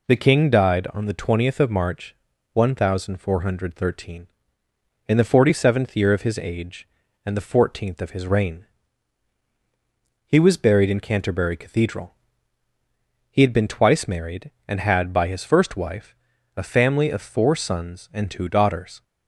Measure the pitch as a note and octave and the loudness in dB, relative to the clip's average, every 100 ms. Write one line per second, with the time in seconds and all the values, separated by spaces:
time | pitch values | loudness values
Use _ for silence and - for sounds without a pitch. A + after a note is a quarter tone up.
0 | - B2+ C3+ C#3 D#3+ A2+ F#2+ F2+ F#2 G2+ | 0 2 4 4 4 4 4 0 -4 -8
1 | G#2 F#2+ - A2+ B2+ - B2+ G2 F2 D3 | -8 -6 -2 0 0 0 0 0 -2 -6
2 | - _ _ _ _ A2+ A#2+ C3 G2 F#2+ | -14 _ _ _ _ 0 0 2 -2 -2
3 | - F#2 - F#2+ F#2+ F#2 F#2 - F2+ - | -6 -8 -4 -2 -2 -6 -8 -4 -4 -4
4 | - E2+ F2+ _ _ _ _ _ _ _ | -16 -18 -20 _ _ _ _ _ _ _
5 | - A2 A2+ C3 C3+ E3 C3 B2 B2+ A2 | 0 2 4 4 4 2 0 0 -4 0
6 | G2+ G2+ A2+ G#2 F2+ F2 F2 - - _ | 0 0 -2 -6 -8 -10 -12 -16 -20 _
7 | _ _ - G2+ - B2+ A#2 - G2+ F2+ | _ _ -6 -6 0 0 0 -2 -10 -8
8 | F2+ F#2+ F2+ G2+ F#2+ E2 _ _ _ _ | -10 -8 0 0 0 -6 _ _ _ _
9 | _ _ _ _ _ _ _ _ _ _ | _ _ _ _ _ _ _ _ _ _
10 | _ _ _ D3+ F3+ F3 A2 G2+ G2 G2 | _ _ _ 4 4 4 2 4 2 0
11 | - G#2 G2 F2+ F2 E2+ - A#2 A2+ G2 | -2 -2 -2 -2 -4 -6 -6 -2 -2 -2
12 | F2+ _ _ _ _ _ _ _ _ _ | -14 _ _ _ _ _ _ _ _ _
13 | _ _ _ - C3 A#2 G#2+ - A2 D#3+ | _ _ _ 2 4 2 -2 2 2 2
14 | - F2 E2 F2+ - _ - G2 G#2 F#2 | -2 -8 -8 -12 -16 _ -8 -4 0 0
15 | F2+ F2+ F2 F#2 - E3 F#3+ - E2 F#2 | 0 -2 -2 -4 0 0 0 -6 -8 -10
16 | - _ _ _ _ - - B2 B2 C#3+ | -16 _ _ _ _ -12 -2 2 2 2
17 | D3+ G2+ - - A#2 D#3+ - F2+ E2+ F2+ | -2 -4 -6 0 0 0 -4 -6 -6 -14
18 | - G#2 G2+ - F2+ G#2 G#2 F2 - - | -12 -8 -8 -6 -2 2 2 0 -10 -20
19 | _ _ | _ _